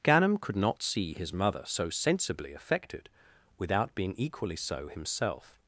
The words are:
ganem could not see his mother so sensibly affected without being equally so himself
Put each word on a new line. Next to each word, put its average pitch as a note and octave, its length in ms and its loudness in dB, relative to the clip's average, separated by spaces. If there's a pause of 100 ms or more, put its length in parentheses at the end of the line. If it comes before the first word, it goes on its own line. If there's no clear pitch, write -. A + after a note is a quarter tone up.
ganem F#3 340 8
could - 180 -6
not G2+ 260 2
see E2+ 320 -2
his D#2+ 180 -6
mother G2 340 0
so E2+ 240 -2
sensibly E2 640 -2
affected - 560 -4 (480)
without F#2+ 360 0
being F#2+ 240 -4
equally A2+ 380 -4
so D2 340 -6
himself - 680 -6 (120)